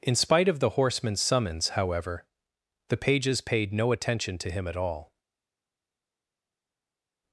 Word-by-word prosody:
In 125 - +1
spite 160 - +5
of 185 -7 +2
the - - +2
horseman's 120 -6 0
summons, 90 -10 +1
however, 85 -2 -4 0.6
the - - 0
pages 135 -2 +1
paid 105 -1 -1
no 110 +3 +1
attention 110 -6 -2
to 95 - -6
him 90 +1 -6
at 85 - -7
all. 85 -4 -6
105 Hz, 130 wpm, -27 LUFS, 90-130 Hz, 0.6 s, spite